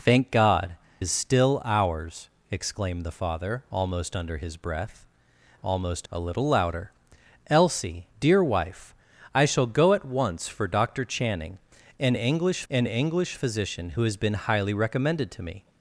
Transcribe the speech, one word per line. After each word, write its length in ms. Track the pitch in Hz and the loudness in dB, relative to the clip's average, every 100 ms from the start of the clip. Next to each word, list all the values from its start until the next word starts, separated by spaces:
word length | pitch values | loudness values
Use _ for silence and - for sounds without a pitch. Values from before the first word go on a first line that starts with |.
"Thank 280 | - 123 127 | 6 4 4
God! 460 | 117 107 87 90 87 _ _ | 4 4 4 0 -12 _ _
is 140 | 90 | -4
still 500 | - - 131 131 139 | -4 2 4 4 2
ours!" 640 | 120 107 95 80 80 - - _ _ | 0 2 2 0 -8 -14 -20 _ _
exclaimed 560 | 95 - - 95 87 82 | -6 -6 -4 -4 -4 -6
the 60 | |
father, 500 | - 87 82 90 123 _ | -4 -4 -2 -4 -6 _
almost 460 | 95 92 87 85 98 | -4 -2 -2 -4 -6
under 200 | 82 80 | -6 -6
his 200 | 82 82 | -8 -8
breath; 480 | 87 78 92 - - _ _ _ _ _ | -6 -4 -6 -10 -20 _ _ _ _ _
almost, 460 | 101 95 90 87 - | -2 -2 -2 -4 -6
a 120 | 87 | -6
little 260 | 85 98 143 | -4 -2 2
louder, 460 | 127 87 85 - _ _ - _ _ - | 2 2 -4 -12 _ _ -20 _ _ 2
"Elsie, 560 | 151 180 - 92 87 - - | 4 4 2 -6 -10 -16 -2
dear 200 | 147 196 | 4 4
wife, 500 | 165 98 82 - - - _ _ - | 4 0 -2 -8 -20 -20 _ _ -2
I 100 | 131 | 2
shall 220 | 143 - 123 | 2 2 2
go 260 | 113 175 | 4 4
at 120 | 202 | 4
once 420 | 135 131 120 82 - | 0 -2 -2 -4 -10
for 220 | - 101 | -6 -2
Doctor 340 | 104 113 - | 0 0 -2
Channing, 560 | 123 - 120 92 78 95 _ - - _ | -6 -2 -2 -2 -6 -12 _ -20 -20 _
an 160 | 131 | 0
English 480 | 123 117 160 185 175 - | 2 0 0 0 -2 -2
an 160 | 131 120 | 0 0
English 500 | 113 156 170 180 | 0 0 0 -4
physician 560 | - 131 110 95 - 87 | -4 -4 -2 -4 -6 -6
who 140 | 98 | -2
has 120 | 113 98 | -2 0
been 180 | 107 | -2
highly 400 | 104 - 107 98 | -2 0 0 0
recommended 580 | 104 110 127 139 165 110 | 0 0 0 -2 -2 -6
to 100 | - | -6
me." 220 | 87 92 _ _ | -12 -12 _ _